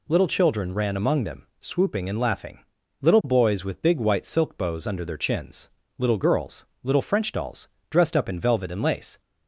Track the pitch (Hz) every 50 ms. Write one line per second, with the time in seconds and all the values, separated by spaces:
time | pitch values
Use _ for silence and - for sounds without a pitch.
0 | _ - 156 175 190 - - - 185 160 107 107 95 90 92 104 104 101 98 98
1 | 101 127 156 147 113 85 65 57 - _ _ _ - - - - 190 185 - 98
2 | 90 92 104 113 123 117 98 - - - - - _ _ _ _ _ _ _ _
3 | 135 151 196 220 175 127 127 127 120 110 104 95 95 98 92 _ - 165 175 139
4 | 113 107 101 95 - - - 165 160 156 - - 98 85 82 82 - 120 101 87
5 | 87 82 80 78 - - 123 85 71 65 - - - _ _ _ _ _ _ -
6 | 123 123 113 98 117 175 160 87 69 - - - - _ _ _ - 127 135 143
7 | 123 - 196 220 214 - - 92 71 64 - - - _ _ _ _ _ - 170
8 | 170 - - 143 123 - 95 87 90 120 120 101 95 85 87 98 123 143 - -
9 | - - - _ _ _ _ _ _